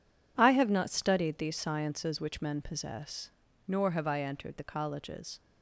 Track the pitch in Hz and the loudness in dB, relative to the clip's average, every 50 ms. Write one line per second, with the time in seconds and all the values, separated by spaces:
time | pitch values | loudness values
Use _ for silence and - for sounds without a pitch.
0 | _ _ _ _ _ _ _ - 226 254 269 262 277 208 202 185 - - - - | _ _ _ _ _ _ _ 8 8 8 8 8 6 6 4 2 2 0 -2 0
1 | - 202 190 185 170 156 151 - 160 156 160 - - 165 151 151 151 151 147 - | 4 4 4 4 2 -2 -2 -2 -4 -4 -4 -4 -4 -2 -2 0 -2 -2 -4 -2
2 | - 165 151 - 156 151 - - 156 147 147 147 - - 165 147 - - 113 110 | -4 -4 -4 -2 -4 -6 -4 -4 -4 -2 -2 -4 -4 -6 -8 -6 -6 -6 -8 -8
3 | 147 - - - - - _ _ _ _ _ _ _ - 190 196 196 190 165 170 | -10 -10 -10 -12 -12 -14 _ _ _ _ _ _ _ -4 0 0 0 2 0 0
4 | 151 156 143 147 143 139 139 - - - 143 - 147 - - 151 151 151 143 147 | 0 0 0 0 -2 -4 -6 -6 -8 -12 -10 -10 -12 -8 -6 -4 -4 -4 -4 -6
5 | - - - - - - - - _ _ _ _ | -8 -10 -12 -10 -10 -12 -14 -14 _ _ _ _